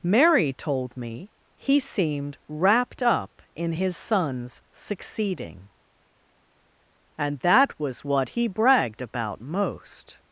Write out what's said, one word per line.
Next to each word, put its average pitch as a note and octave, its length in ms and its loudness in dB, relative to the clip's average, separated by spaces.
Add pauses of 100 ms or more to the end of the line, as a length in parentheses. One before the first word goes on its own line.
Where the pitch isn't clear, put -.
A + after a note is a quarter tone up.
Mary A3 480 4
told C3 460 -2
me B2 320 -8 (260)
he C#4 240 2
seemed D3 580 -2 (100)
wrapped G3 560 0
up D3+ 380 0 (140)
in E3+ 180 -2
his F3+ 240 -2
son's C3 640 -2 (100)
succeeding; C3 960 -6 (1500)
and C#3+ 220 -2
that G#3+ 380 4
was C#3 260 -4
what C#3 260 2
he A#3 180 -2
bragged G3+ 560 2
about A2+ 380 -4
most. D3 800 -6 (120)